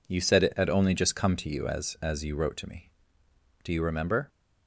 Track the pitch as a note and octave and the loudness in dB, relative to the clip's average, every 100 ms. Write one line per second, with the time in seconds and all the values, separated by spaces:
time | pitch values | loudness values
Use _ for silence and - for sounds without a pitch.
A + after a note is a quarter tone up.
0 | - F2+ - G2 F2+ - F#2 G2 F#2+ F2+ | -4 -2 4 4 4 2 2 4 4 2
1 | F2+ - G2 F2+ D#2 C#2+ D2 D2 D2 - | 0 0 0 0 -2 -4 -4 -4 -6 -6
2 | D#2+ D2 D2+ D2 D2+ - - E2+ - _ | -4 -4 -4 -2 -4 -4 -14 -16 -20 _
3 | _ _ _ _ _ _ - E2 E2 D#2+ | _ _ _ _ _ _ -4 -2 0 -2
4 | E2+ A2+ C#3+ _ _ _ | 0 -2 -4 _ _ _